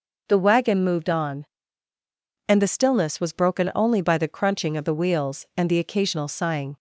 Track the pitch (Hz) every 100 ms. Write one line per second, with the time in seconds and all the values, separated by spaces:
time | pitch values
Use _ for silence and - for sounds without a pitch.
0 | _ _ _ 202 190 233 247 190 185 175
1 | 160 165 147 139 147 _ _ _ _ _
2 | _ _ _ _ - 202 196 - 262 247
3 | 156 - 165 - 180 180 180 - 226 226
4 | 175 160 156 - 196 202 160 151 151 156
5 | 180 165 139 143 - - 175 170 165 208
6 | 196 156 147 - 170 156 139 143